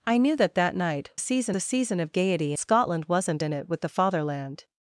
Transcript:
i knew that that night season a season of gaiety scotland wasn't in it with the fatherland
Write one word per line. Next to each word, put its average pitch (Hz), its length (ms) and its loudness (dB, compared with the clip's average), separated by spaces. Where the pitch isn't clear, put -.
i 233 120 4
knew 277 180 4
that 240 200 2
that 180 200 2
night 160 440 -2
season 247 380 -2
a 190 60 -2
season 233 380 -2
of 160 120 -4
gaiety 175 460 0
scotland 175 480 0
wasn't 175 380 0
in 151 100 -2
it 143 160 -6
with 170 140 -4
the 160 80 -4
fatherland 151 760 -2